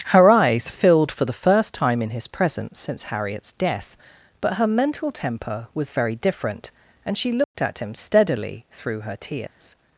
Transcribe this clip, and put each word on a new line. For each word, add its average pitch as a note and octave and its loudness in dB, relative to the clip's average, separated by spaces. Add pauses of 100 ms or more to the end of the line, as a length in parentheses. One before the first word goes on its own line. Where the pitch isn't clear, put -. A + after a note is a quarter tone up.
Her F#3 8
eyes C#3+ 4
filled D#3+ 4
for - -2
the A#2+ -4
first G#3 2
time B2 0
in A2 -4
his A#2 -8
presence - -4
since A#2+ -8
Harriet's G#2 -6
death, D#3 -4 (460)
but - 0
her A3 0
mental C4+ -2
temper A#2 -6
was D3+ -4
very A#2 -2
different, - -4 (340)
and G3+ -4
she B3 -4
looked B3 -4
at A2+ -4
him G#2+ -8
steadily A2+ 0
through A2 -8
her G#2+ -10
tears. - -12 (240)